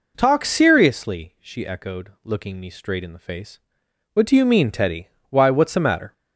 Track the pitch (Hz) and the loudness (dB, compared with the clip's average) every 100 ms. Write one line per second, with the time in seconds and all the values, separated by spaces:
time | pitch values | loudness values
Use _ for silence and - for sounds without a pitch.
0 | _ - 254 285 - - 330 311 165 - | _ -2 2 2 -2 2 4 6 4 2
1 | - 87 80 _ - - 95 92 95 92 | -8 -10 -12 _ -16 -12 -10 -10 -10 -10
2 | 92 _ 110 107 101 95 92 - - 92 | -14 _ -8 -8 -8 -12 -14 -14 -8 -6
3 | 87 82 - 87 - - _ _ _ _ | -8 -16 -12 -12 -12 -20 _ _ _ _
4 | _ 214 214 262 254 233 120 - 98 82 | _ -2 2 4 4 2 2 -2 -4 -4
5 | - _ _ 135 135 131 160 185 147 85 | -14 _ _ 2 2 2 0 0 -2 -2
6 | - _ _ | -8 _ _